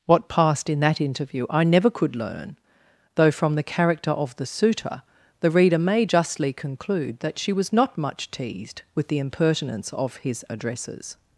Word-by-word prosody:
What 170 0 +5
passed 155 -3 +2
in 150 -2 0
that 150 +1 +3
interview 135 -3 -3
I 155 +1 +3
never 180 +7 +6
could 160 - -2
learn, 110 -4 -8 0.6
though 160 -1 +7
from 150 +1 0
the 150 - -1
character 170 0 +1
of 145 -4 -3
the 135 - -6
suitor, 215 - -1 0.4
the 170 - +3
reader 180 0 +6
may 205 +7 +3
justly 165 -7 +1
conclude 140 - -5
that 155 - -5
she 205 - -1
was 195 0 -1
not 250 +3 +3
much - - -5
teased - - -9
with 155 -2 -2
the 150 - -1
impertinence 140 -5 -1
of 130 -1 -4
his 125 -4 -6
addresses. 115 +1 -8
155 Hz, 175 wpm, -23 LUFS, 135-170 Hz, 0.6 s, though